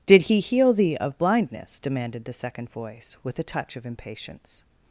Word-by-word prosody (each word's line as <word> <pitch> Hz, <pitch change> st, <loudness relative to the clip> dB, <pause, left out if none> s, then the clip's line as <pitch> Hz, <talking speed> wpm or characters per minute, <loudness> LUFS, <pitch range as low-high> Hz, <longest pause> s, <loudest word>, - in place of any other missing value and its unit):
"Did 195 Hz, -2 st, +10 dB
he 215 Hz, +2 st, +3 dB
heal 250 Hz, +5 st, +4 dB
thee 195 Hz, -8 st, +2 dB
of 140 Hz, -, -5 dB
blindness?" 200 Hz, +5 st, 0 dB
demanded 120 Hz, -4 st, -6 dB
the 125 Hz, -, -10 dB
second 120 Hz, 0 st, -8 dB
voice 115 Hz, 0 st, -11 dB
with 130 Hz, -1 st, -8 dB
a -, -, -2 dB
touch -, -, -6 dB
of 125 Hz, -1 st, -13 dB
impatience. 110 Hz, -3 st, -11 dB
130 Hz, 185 wpm, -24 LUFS, 120-195 Hz, -, Did